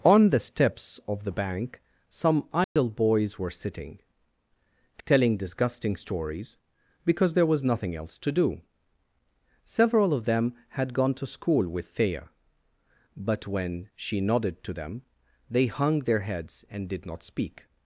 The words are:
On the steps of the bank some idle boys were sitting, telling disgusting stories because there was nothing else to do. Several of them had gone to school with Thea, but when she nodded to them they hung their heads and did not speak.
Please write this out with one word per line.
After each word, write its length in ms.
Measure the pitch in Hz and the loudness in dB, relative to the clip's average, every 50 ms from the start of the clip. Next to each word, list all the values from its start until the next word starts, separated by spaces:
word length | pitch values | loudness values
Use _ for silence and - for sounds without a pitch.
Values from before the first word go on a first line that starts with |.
| - | 8
On 280 | 165 196 220 214 202 | 8 8 8 8 6
the 80 | 147 117 | 6 2
steps 600 | - - _ - 143 113 - - - - - - _ | 0 -2 _ 2 2 2 2 -2 -4 -4 -4 -4 _
of 180 | - 104 104 101 | -6 -6 -4 -4
the 60 | 104 | -6
bank 480 | 85 104 98 95 92 92 117 131 - - _ _ _ _ _ _ | -4 -4 -4 -4 -4 -4 -6 -6 -10 -20 _ _ _ _ _ _
some 380 | - - - 165 160 151 - _ - | -6 0 2 2 2 2 -2 _ -2
idle 340 | 165 185 _ _ 160 127 117 | -2 -2 _ _ 0 0 0
boys 480 | 107 - 110 110 110 107 107 101 - | 0 2 2 4 4 4 2 0 -2
were 140 | - 92 87 | -4 -6 -6
sitting, 480 | - - - 101 - - 76 78 98 95 _ _ _ _ _ _ _ _ _ _ _ _ _ _ _ _ _ _ _ - - | -6 -6 -6 -6 -6 -6 -10 -10 -14 -18 _ _ _ _ _ _ _ _ _ _ _ _ _ _ _ _ _ _ _ -20 0
telling 320 | - 143 135 127 117 110 | 2 4 4 4 4 2
disgusting 580 | 95 98 90 - - 120 123 - - - 107 98 | 0 -2 -4 -2 -2 -2 -2 0 -2 -2 -2 -2
stories 640 | - - - 104 85 80 78 78 87 113 - - _ _ _ _ _ _ _ _ _ _ | -4 -6 -6 -4 -4 -4 -4 -6 -8 -8 -10 -12 _ _ _ _ _ _ _ _ _ _
because 280 | 170 170 - 190 175 160 | -2 2 2 2 2 4
there 120 | 180 170 | 2 4
was 160 | 160 160 143 | 4 2 2
nothing 340 | 135 127 120 113 - 90 85 | 2 0 0 0 -2 -6 -6
else 220 | 78 78 85 - | -6 -8 -10 -10
to 140 | - - 143 | -4 -4 -2
do. 300 | 147 175 170 110 76 - _ _ _ _ _ _ _ _ _ _ _ _ _ _ _ _ _ _ _ _ _ | 0 2 0 0 0 -4 _ _ _ _ _ _ _ _ _ _ _ _ _ _ _ _ _ _ _ _ _
Several 480 | - - - 226 226 233 220 208 185 151 | -6 2 2 2 4 4 2 4 4 2
of 100 | 123 110 | 0 0
them 300 | 117 113 113 117 120 120 - _ _ | 0 2 2 0 -2 -4 -8 _ _
had 260 | - 135 131 127 120 | -4 -4 -4 -2 0
gone 180 | 131 131 131 131 | 0 0 0 0
to 120 | - 143 | -2 -4
school 420 | - - - - 175 160 127 95 85 | -6 -6 -4 0 2 2 2 2 0
with 180 | 85 90 82 | -2 -6 -8
Thea, 420 | - - - 117 98 85 71 73 - _ _ _ _ _ _ _ _ _ _ _ _ _ _ _ _ _ | -6 -2 0 0 0 0 -4 -8 -14 _ _ _ _ _ _ _ _ _ _ _ _ _ _ _ _ _
but 300 | - 98 107 107 - - | -8 -4 -4 -4 -4 -4
when 440 | 101 98 98 90 87 87 87 92 - _ | -4 -4 -2 -2 -2 -4 -6 -8 -12 _
she 260 | - - - 110 98 | -12 -8 -4 -2 0
nodded 420 | 95 101 117 120 110 95 87 _ - | 2 2 2 2 0 -2 -6 _ -10
to 100 | - 87 | -10 -8
them 300 | 82 76 78 95 127 _ _ _ _ _ _ _ _ _ _ | -8 -8 -10 -10 -12 _ _ _ _ _ _ _ _ _ _
they 160 | 117 123 131 | 0 0 0
hung 320 | 117 - - 143 151 156 151 | 0 0 -2 0 0 0 0
their 220 | 127 - 113 107 | 0 0 0 0
heads 440 | 98 101 98 87 85 - - - - _ | 0 -4 -6 -6 -6 -8 -10 -12 -12 _
and 180 | 104 101 98 90 | -8 -8 -6 -6
did 160 | 98 87 - | -6 -8 -6
not 160 | 87 82 - | -10 -10 -8
speak. 460 | - - _ - 117 87 _ - - _ _ _ _ | -8 -8 _ -4 -6 -6 _ -18 -20 _ _ _ _